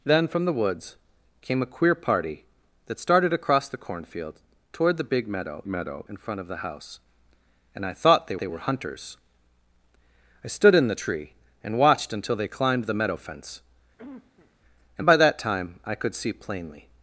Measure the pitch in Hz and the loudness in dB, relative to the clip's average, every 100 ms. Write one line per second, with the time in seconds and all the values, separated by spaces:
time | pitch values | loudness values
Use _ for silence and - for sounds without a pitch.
0 | 139 156 165 175 175 135 104 87 - - | 4 2 2 0 -2 0 0 -2 -10 -20
1 | _ _ _ _ - 131 123 - 170 170 | _ _ _ _ -4 -2 -2 2 2 2
2 | - 101 80 76 _ _ _ _ - 110 | 2 0 0 -10 _ _ _ _ -12 -8
3 | - 180 180 160 - 139 - - - 87 | 2 4 4 -2 2 2 2 -12 -10 -10
4 | 80 87 78 - _ _ _ - 165 165 | -8 -10 -10 -12 _ _ _ 0 0 0
5 | 127 127 110 98 80 73 98 92 85 71 | -2 -2 -2 -6 -6 -10 -6 -4 -4 -8
6 | - 101 - 101 90 87 90 73 - - | -12 -12 -10 -10 -8 -8 -8 -10 -16 -20
7 | _ _ _ _ _ _ _ 98 95 85 | _ _ _ _ _ _ _ -8 -8 2
8 | 160 165 - 92 101 82 - 131 76 65 | 4 4 2 -6 -6 -6 -4 -4 -6 -12
9 | - - _ _ _ _ _ _ _ _ | -16 -20 _ _ _ _ _ _ _ _
10 | _ _ _ _ 120 - 208 180 123 95 | _ _ _ _ -14 6 8 8 4 -2
11 | - 82 73 _ _ _ 107 113 147 156 | -4 -6 -8 _ _ _ -6 4 6 6
12 | - 107 98 110 104 - 131 127 110 104 | 0 -8 -4 -4 -4 -2 -2 0 -2 -2
13 | 107 82 - 76 - - _ _ _ _ | -2 -4 -8 -14 -16 -20 _ _ _ _
14 | 269 254 _ _ 147 _ _ _ _ - | -18 -18 _ _ _ _ _ _ _ -2
15 | 160 160 151 - 113 95 87 87 - 107 | 4 6 6 4 -4 -2 -4 -10 -10 -4
16 | 117 - 117 101 - 98 82 73 - _ | -4 -4 -6 -6 -8 -8 -10 -16 -20 _